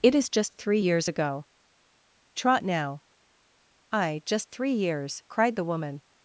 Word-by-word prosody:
It 250 +4 +9
is 280 -4 +4
just 215 -2 +1
three 205 +1 +2
years 175 -4 +3
ago. 150 -4 -2 0.9
Trot 255 0 +4
now!" 150 -6 -2 0.9
"Aye, 165 -8 0
just 215 0 -1
three 260 +1 -1
years!" 160 - -2
cried 230 +1 +3
the 185 - -1
woman. 150 -4 -4
180 Hz, 145 wpm, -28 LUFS, 150-220 Hz, 0.9 s, It